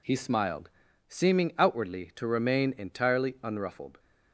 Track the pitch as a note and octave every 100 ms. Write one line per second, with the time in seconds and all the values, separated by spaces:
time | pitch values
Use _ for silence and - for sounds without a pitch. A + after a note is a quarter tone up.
0 | - C3 - A#2 G2 D#2 - _ _ _
1 | _ - F3+ F#3 E3+ - F3+ A#2+ G2 F#2
2 | F2 - A#2 A#2 A#2+ C3 C3+ B2+ F#2+ -
3 | B2 B2+ C3 - A2+ G#2+ F#2+ - C#2 -
4 | _ _ _